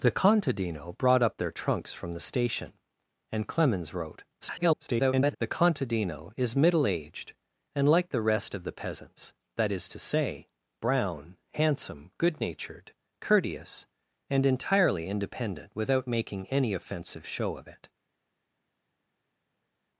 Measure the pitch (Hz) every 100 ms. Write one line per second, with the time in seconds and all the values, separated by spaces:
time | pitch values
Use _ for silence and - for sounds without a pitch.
0 | 123 - 190 220 139 104 90 78 82 -
1 | 127 127 113 - 87 - - 104 - -
2 | 87 85 - 127 120 - 69 _ _ _
3 | _ _ _ 110 104 - 151 95 82 92
4 | 80 - - _ - - 175 156 - 117
5 | 131 131 143 110 110 - 175 156 123 113
6 | 98 73 85 117 123 123 160 170 120 87
7 | 76 - - _ _ _ _ 143 139 170
8 | 175 123 107 107 - 98 87 - 95 82
9 | 69 - - _ _ - 107 95 - -
10 | - 156 123 73 - _ _ _ 113 135
11 | 98 78 76 92 _ - 156 139 - 73
12 | 78 _ 170 151 98 80 - 80 - _
13 | _ _ - 208 120 73 76 - - _
14 | _ _ _ 139 135 127 - 196 165 90
15 | 85 101 98 - 113 90 - - 110 131
16 | 127 117 - 98 95 139 123 95 - 92
17 | - 82 - - 107 73 - - - _
18 | _ _ _ _ _ _ _ _ _ _
19 | _ _ _ _ _ _ _ _ _